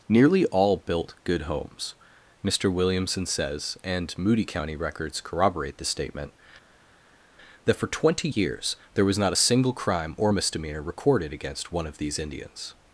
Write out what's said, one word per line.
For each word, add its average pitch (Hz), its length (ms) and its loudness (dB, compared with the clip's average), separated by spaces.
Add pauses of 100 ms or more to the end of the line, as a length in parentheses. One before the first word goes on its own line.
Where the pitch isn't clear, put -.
Nearly 147 380 6
all 95 320 4
built 85 460 -4
good 85 200 0
homes. - 520 -6 (480)
Mister 98 280 0
Williamson 92 560 0
says, 76 560 -4
and 90 340 -4
Moody 104 280 2
County 78 300 -6
records 78 460 -6
corroborate 82 560 0
the - 80 -12
statement, - 480 -6 (1300)
that - 120 4
for - 100 -2
twenty 160 420 0
years 90 500 -2 (180)
there 101 100 4
was 98 140 4
not 95 140 2
a 87 100 0
single 127 320 4
crime 82 460 -2
or 104 140 4
misdemeanor 78 520 -2
recorded 85 500 0
against 73 400 -8
one 82 140 -2
of 76 120 -10
these 73 200 -4
Indians. - 560 -10 (180)